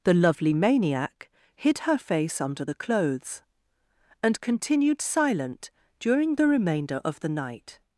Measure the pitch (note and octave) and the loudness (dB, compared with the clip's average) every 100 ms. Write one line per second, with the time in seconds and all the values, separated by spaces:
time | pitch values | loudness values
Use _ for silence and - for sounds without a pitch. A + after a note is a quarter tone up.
0 | - F3 F3 D#3 D#3 D3+ G3+ C4+ E3+ C3+ | 4 4 4 2 0 2 2 2 2 -2
1 | C#3 _ - _ _ _ D4 D4 - D4 | -4 _ -20 _ _ _ -2 0 -2 -2
2 | - E3 D#3+ - C#3 C#3 C#3 - - A3 | 0 -2 -2 -4 -6 -6 -8 -8 -2 0
3 | D#3 C3 - - _ _ _ _ _ _ | 0 -2 -8 -18 _ _ _ _ _ _
4 | _ _ A3+ A3 - A#3 - D4 C#4+ D4 | _ _ -2 0 -2 -4 0 2 2 0
5 | - E4 D4 F#3+ C3 - - _ _ _ | -2 0 0 0 -4 -8 -16 _ _ _
6 | A#3 C4 D#4 D4 D4+ C#4+ F3+ D#3 C#3+ C3+ | 0 2 2 2 2 4 2 0 -2 -4
7 | D#3+ D3 D#3+ D3+ C3 A#2 - - _ | -4 -4 -6 -4 -6 -12 -18 -20 _